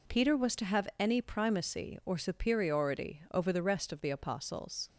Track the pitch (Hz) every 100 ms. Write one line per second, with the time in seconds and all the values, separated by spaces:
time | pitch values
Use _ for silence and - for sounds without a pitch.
0 | - 233 254 294 247 - 190 202 202 -
1 | 208 240 - - 220 196 160 - - -
2 | - 180 - 175 226 226 175 147 143 139
3 | - 147 - 185 180 175 180 196 - 151
4 | 147 139 - 127 - 85 - - -